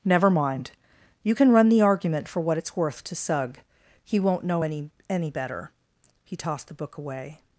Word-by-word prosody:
Never 195 0 +5
mind. 135 -6 -1 0.5
You 220 +1 +1
can 275 -1 +7
run 225 -1 +8
the 225 -1 +6
argument 190 -7 +2
for 180 - -5
what 165 -1 0
it's 165 - -7
worth 155 -7 -2
to 175 - -9
Sugg. 140 -6 -3 0.4
He 215 - 0
won't 190 -2 0
know 170 -2 0
any 150 -1 -5 0.2
any 175 -5 -2
better." 130 -1 -7 0.5
He - - -12
tossed 150 -5 -6
the 160 - -16
book 150 -1 -11
away. 145 +1 -11
165 Hz, 190 wpm, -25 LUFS, 145-190 Hz, 0.5 s, run